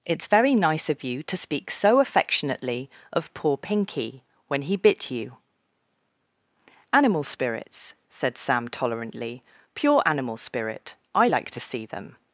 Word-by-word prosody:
it's 165 -1 -2
very 235 +6 +6
nice 160 -7 +2
of 150 -2 -2
you 130 +2 -5
to 185 - -2
speak 150 -5 -5
so 215 +6 +5
affectionately 130 - +1 0.2
of 170 -2 -3
poor 145 -3 0
Pinky 195 - -3 0.2
when 140 -1 -1
he 195 +8 -1
bit 200 +2 +3
you." - - -7 1.6
"Animal 245 - +5
spirits!" 125 -4 -5
said - - -3
Sam 120 -1 0
tolerantly. 120 0 -5 0.3
"Pure 290 -1 +4
animal 130 -7 0
spirit! 110 -1 -6 0.2
I - - +6
like - - +1
to - - -4
see 110 - -4
them. - - -12
145 Hz, 140 wpm, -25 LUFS, 125-200 Hz, 1.6 s, very